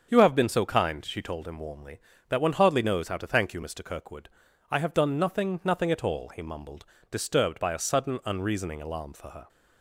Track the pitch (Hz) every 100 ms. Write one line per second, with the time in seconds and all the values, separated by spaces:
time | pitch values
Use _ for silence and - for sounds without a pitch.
0 | _ 240 196 139 117 120 95 120 85 76
1 | - - - 85 85 80 78 73 71 76
2 | _ _ _ 127 156 156 196 139 110 92
3 | 82 90 87 123 98 90 80 - - 85
4 | - 76 - _ _ _ _ 143 160 160
5 | 147 143 185 - 196 180 185 175 170 160
6 | 101 73 64 - 80 78 71 73 - _
7 | _ 110 - 147 98 78 90 82 - 135
8 | - - 107 95 101 104 90 76 76 80
9 | 73 71 76 78 67 _ _ _